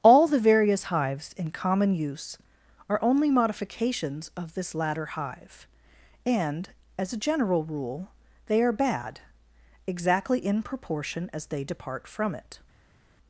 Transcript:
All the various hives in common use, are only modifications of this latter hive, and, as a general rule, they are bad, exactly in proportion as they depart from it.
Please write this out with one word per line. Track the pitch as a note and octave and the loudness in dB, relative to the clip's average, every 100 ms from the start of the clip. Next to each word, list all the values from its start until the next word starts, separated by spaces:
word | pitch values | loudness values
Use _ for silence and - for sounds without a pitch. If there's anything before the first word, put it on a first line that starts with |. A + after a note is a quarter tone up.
All | A3 C4 | 10 8
the | D#4+ C#4+ | 8 4
various | A3 A3 G#3 G3 | 6 6 4 0
hives | - E3+ C3+ C#3 - - | -2 -2 -2 -4 -10 -8
in | D#3+ | -8
common | - F#3 F#3+ G3+ | -4 0 2 2
use, | F3 D3 C3+ - - _ _ _ _ - | 0 -2 -6 -14 -18 _ _ _ _ -4
are | G3+ | 0
only | A#3 C#4 D4+ | 2 2 4
modifications | C4 A3+ G#3 G3+ - A#3+ A#3+ D3 C#3+ D#3 | 4 2 -2 -8 -4 -4 -2 -6 -6 -10
of | - E3 | -10 -8
this | F#3 F3 | -8 -6
latter | D#3+ D#3 D3+ | -4 -2 -4
hive, | D#3 - C#3 - - - - _ _ - - _ | -6 -6 -8 -10 -20 -20 -20 _ _ -20 -20 _
and, | A#3+ A#3 D#3 D3+ F#3 - _ - | -2 0 0 -4 -8 -16 _ -8
as | F#3 | -6
a | A3 | -4
general | D4 D#4 G#3 F3 | -2 0 2 0
rule, | D#3 D3+ B2 C#3+ F#3 _ _ _ - | 0 -6 -6 -8 -12 _ _ _ -2
they | A3 | 2
are | A#3+ | 2
bad, | G#3+ C4+ C#3 A#2 - - _ _ _ - - | 0 0 -2 -6 -16 -20 _ _ _ -20 -12
exactly | - F3 F3 F#3 - B3+ | -8 -2 0 0 0 -2
in | G3+ G#3 | 0 -4
proportion | G#3+ C4 - D3+ - E3 F3 | -4 -10 -6 -6 -4 -8 -8
as | D3+ - | -8 -8
they | D3 | -8
depart | C#3+ F3 - C3 - | -6 -8 -8 -12 -12
from | - G#3+ | -4 -4
it. | A#2+ - - - _ _ _ _ _ | -4 -14 -20 -20 _ _ _ _ _